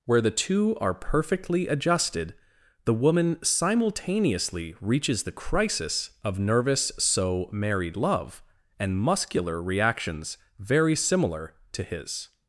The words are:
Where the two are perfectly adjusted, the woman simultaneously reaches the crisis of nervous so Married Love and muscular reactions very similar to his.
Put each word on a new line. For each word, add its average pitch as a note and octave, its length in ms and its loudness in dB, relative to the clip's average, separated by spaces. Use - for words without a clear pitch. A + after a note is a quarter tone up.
Where A#2+ 160 6
the A2 100 2
two G#3 460 2
are F#2+ 160 0
perfectly F3 720 0
adjusted, D3 680 0
the A#2 80 4
woman D#3+ 500 4
simultaneously F3+ 1400 0
reaches A#2+ 420 0
the - 80 -6
crisis - 920 -2
of G2 160 -4
nervous A#2+ 580 2
so F#2 540 0
Married G2+ 460 -2
Love A2 460 -2
and F#2+ 200 0
muscular F2 640 -2
reactions F#2 760 -2
very D3+ 380 2
similar F2 600 0
to G#2 100 -6
his. - 460 -10